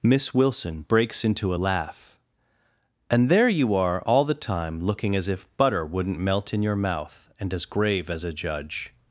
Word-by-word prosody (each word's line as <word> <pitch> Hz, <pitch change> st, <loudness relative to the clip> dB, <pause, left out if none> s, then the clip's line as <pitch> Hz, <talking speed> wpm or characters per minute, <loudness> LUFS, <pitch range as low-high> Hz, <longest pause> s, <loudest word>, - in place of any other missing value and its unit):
Miss 135 Hz, +4 st, +4 dB
Wilson 125 Hz, -, +1 dB
breaks 110 Hz, +9 st, +2 dB
into 105 Hz, -4 st, 0 dB
a -, -, -2 dB
laugh. 95 Hz, +1 st, -3 dB, 0.9 s
"And 120 Hz, +1 st, +5 dB
there 225 Hz, +7 st, +7 dB
you 140 Hz, -, +2 dB
are 90 Hz, -1 st, +1 dB
all 135 Hz, +5 st, +4 dB
the 150 Hz, +1 st, 0 dB
time 85 Hz, -, -5 dB
looking 100 Hz, +2 st, -1 dB
as 95 Hz, -1 st, -1 dB
if 95 Hz, -2 st, -4 dB
butter 135 Hz, -12 st, +3 dB
wouldn't 95 Hz, +3 st, -4 dB
melt 95 Hz, +3 st, -1 dB
in 105 Hz, -, 0 dB
your 105 Hz, 0 st, 0 dB
mouth, 95 Hz, -7 st, -4 dB
and 95 Hz, -1 st, -5 dB
as 90 Hz, -, -3 dB
grave 100 Hz, -3 st, -1 dB
as 85 Hz, -1 st, -4 dB
a 85 Hz, -2 st, -5 dB
judge." 75 Hz, -, -6 dB
95 Hz, 185 wpm, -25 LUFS, 90-115 Hz, 0.9 s, there